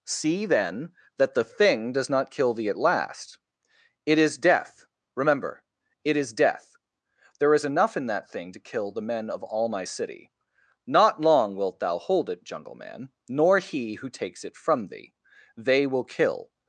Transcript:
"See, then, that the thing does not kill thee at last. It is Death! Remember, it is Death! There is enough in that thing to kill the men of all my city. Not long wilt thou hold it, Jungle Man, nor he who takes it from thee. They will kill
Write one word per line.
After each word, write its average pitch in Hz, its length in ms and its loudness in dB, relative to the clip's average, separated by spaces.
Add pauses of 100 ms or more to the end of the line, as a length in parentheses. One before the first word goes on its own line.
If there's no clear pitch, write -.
"See, 185 420 -2
then, 113 460 0 (240)
that 135 180 2
the 117 80 2
thing 127 480 2
does 131 180 -2
not 135 220 0
kill 123 240 0
thee 107 140 -2
at 95 80 -2
last. 139 600 -2 (680)
It 156 140 4
is 151 220 2
Death! - 480 0 (260)
Remember, 131 500 -2 (400)
it 147 140 0
is 135 160 -4
Death! - 400 0 (640)
There 147 140 4
is 147 120 2
enough 156 300 0
in 139 120 -4
that 104 200 -4
thing 90 260 -10
to - 60 -18
kill 104 320 -6
the 107 120 -8
men 110 260 -6
of 98 140 -8
all 110 260 -2
my 98 160 -4
city. - 480 -10 (540)
Not 175 340 4
long 139 340 4
wilt 95 260 -4
thou 87 180 -2
hold 156 320 -2
it, 90 160 -8
Jungle 78 300 -14
Man, 62 340 -16 (180)
nor 165 320 4
he 120 360 -6
who 131 120 -12
takes - 380 -10
it 87 100 -12
from 127 320 -2
thee. - 240 -18 (460)
They 131 280 2
will 131 200 -2
kill 76 440 -2 (180)